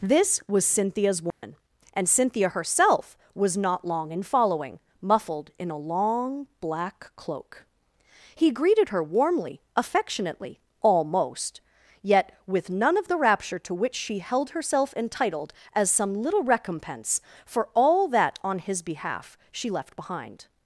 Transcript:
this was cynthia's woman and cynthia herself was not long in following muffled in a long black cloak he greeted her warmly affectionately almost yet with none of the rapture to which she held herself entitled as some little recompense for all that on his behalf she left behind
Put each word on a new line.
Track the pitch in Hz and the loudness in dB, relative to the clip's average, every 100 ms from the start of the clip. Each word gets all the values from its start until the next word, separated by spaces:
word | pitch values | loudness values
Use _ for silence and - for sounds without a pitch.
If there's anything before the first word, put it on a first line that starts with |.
this | 196 302 392 - - | 4 4 4 -2 0
was | 202 | 0
cynthia's | - - 196 214 202 180 | 2 0 0 0 0 0
woman | 170 - - 151 _ _ _ | -4 -8 -18 -20 _ _ _
and | - 185 | -4 0
cynthia | - 254 240 185 | 2 2 2 0
herself | 180 165 - 403 175 - - _ | 0 -4 4 4 4 -2 -20 _
was | - 196 | -2 -2
not | 185 190 180 | 0 -2 -2
long | 175 165 156 | -2 -4 -4
in | 165 | -8
following | 196 269 220 165 135 90 _ _ | 0 2 2 0 -6 -14 _ _
muffled | 190 214 - 151 156 _ | 2 2 2 -10 -10 _
in | 175 | -8
a | 151 | -8
long | 151 170 214 233 247 277 277 _ | -4 0 0 0 -4 -8 -12 _
black | 165 156 180 _ - | -6 -4 -6 _ -20
cloak | - - 147 - - _ _ _ _ _ - - | -14 -10 -10 -12 -20 _ _ _ _ _ -20 -20
he | - 330 | 2 2
greeted | 240 339 440 403 | 4 4 4 4
her | 190 | 0
warmly | 156 190 302 339 156 - _ | 0 2 2 0 -4 -12 _
affectionately | - 247 254 - - 180 - - - _ _ | -4 0 -2 0 -4 -4 -6 -14 -16 _ _
almost | 220 180 151 185 131 120 - - _ _ _ _ | 4 4 2 0 -2 -4 -10 -12 _ _ _ _
yet | 196 196 - _ - | 4 4 4 _ -4
with | 185 170 | -4 -2
none | 180 247 381 | 0 2 0
of | 370 | 0
the | 359 | 0
rapture | 247 202 - 170 | 2 2 -2 -10
to | - | -8
which | 175 247 | -4 -2
she | - - 202 | -4 -6 -8
held | 175 254 285 | -2 -2 -2
herself | 330 - 277 269 - | -6 -2 0 0 -4
entitled | 233 - 233 160 151 - - | -6 -2 -4 -4 -12 -16 -6
as | 214 196 | 0 2
some | - 202 196 | 2 0 -2
little | 254 403 | 0 0
recompense | 262 233 - 165 - 123 - - _ - | 2 0 0 -8 -8 -12 -6 -6 _ -20
for | - 240 214 | -6 -4 0
all | 226 269 359 381 | 4 4 4 2
that | 240 156 - | 2 2 -2
on | 196 190 | -6 -6
his | 190 190 | -6 -6
behalf | 175 151 170 104 - - _ | -6 -8 -6 -8 -12 -20 _
she | - 240 | -8 -4
left | 175 - | -4 -8
behind | - 160 175 110 101 - _ | -16 -10 -10 -10 -18 -20 _